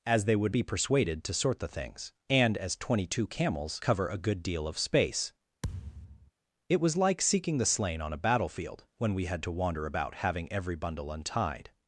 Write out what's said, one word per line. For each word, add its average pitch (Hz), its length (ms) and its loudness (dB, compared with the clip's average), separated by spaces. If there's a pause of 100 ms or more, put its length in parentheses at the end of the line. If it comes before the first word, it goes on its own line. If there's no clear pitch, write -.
As 117 200 4
they 110 100 6
would 104 200 2
be 120 100 2
persuaded 95 640 0
to 90 100 -4
sort - 260 0
the 82 80 -4
things, - 460 -10 (160)
and 120 260 6
as 92 200 -4
twenty 104 300 0
two 107 200 0
camels 78 520 -2
cover 98 300 2
a 104 80 -4
good 95 260 -2
deal 82 240 -2
of 78 120 -4
space, - 540 0 (1400)
it 170 100 4
was 160 160 2
like 190 240 2
seeking 175 380 2
the 117 80 2
slain 85 340 0
on 78 140 -4
a 78 40 -6
battlefield 95 680 -2 (120)
when 107 160 0
we 92 120 0
had 85 180 -4
to 90 80 -4
wander 85 340 0
about 76 300 -4
having 87 360 -2
every 90 240 -2
bundle 76 360 -6
untied. 78 580 -4 (180)